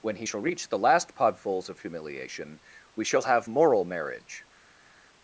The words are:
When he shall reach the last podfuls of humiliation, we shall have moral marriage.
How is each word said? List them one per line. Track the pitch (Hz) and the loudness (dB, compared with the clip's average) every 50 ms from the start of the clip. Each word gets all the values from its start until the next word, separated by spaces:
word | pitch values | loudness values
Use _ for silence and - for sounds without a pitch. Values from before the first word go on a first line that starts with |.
When | - 110 104 | -2 -4 -4
he | 92 | -4
shall | 117 104 - 104 | -6 -6 -6 -2
reach | 104 - 180 - - - | -2 -4 -4 -4 -6 -6
the | 113 98 | -2 2
last | 104 127 156 175 - - | 4 4 4 4 2 -4
podfuls | _ - 131 110 95 - - 107 95 92 90 - | _ 2 2 2 2 0 -4 -2 -2 -2 -4 -8
of | 92 - | -14 -12
humiliation, | - 98 82 82 78 76 71 67 65 64 - - 80 76 78 78 _ - - - - _ _ | -10 -10 -10 -8 -10 -10 -10 -10 -10 -10 -10 -12 -12 -12 -14 -20 _ -20 -20 -20 -20 _ _
we | 110 | -6
shall | 107 - - 131 | -2 2 2 2
have | 131 131 123 117 - | 4 4 2 2 2
moral | 113 110 139 165 151 123 101 90 | 0 2 4 6 6 6 4 2
marriage. | 87 90 85 76 69 62 - - - - - - _ _ _ _ _ _ _ _ _ _ _ _ _ _ _ | 0 -4 -6 -6 -6 -8 -10 -14 -18 -20 -20 -20 _ _ _ _ _ _ _ _ _ _ _ _ _ _ _